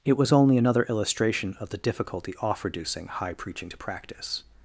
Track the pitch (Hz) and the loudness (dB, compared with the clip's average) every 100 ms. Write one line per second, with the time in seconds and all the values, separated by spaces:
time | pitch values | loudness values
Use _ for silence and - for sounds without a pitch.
0 | - 131 131 143 139 127 120 117 - 110 | 2 2 6 8 8 6 6 4 2 0
1 | 101 - 113 107 98 - 104 - 120 - | -2 0 0 0 -6 -8 -10 -4 -4 -2
2 | - 92 90 - 110 - 95 85 80 82 | -6 -6 -8 -6 -4 -2 -4 -6 -8 -8
3 | 85 - 92 85 98 - 87 - - 90 | -10 -8 -8 -8 -10 -10 -12 -10 -10 -10
4 | - - - - - - | -14 -14 -10 -10 -12 -20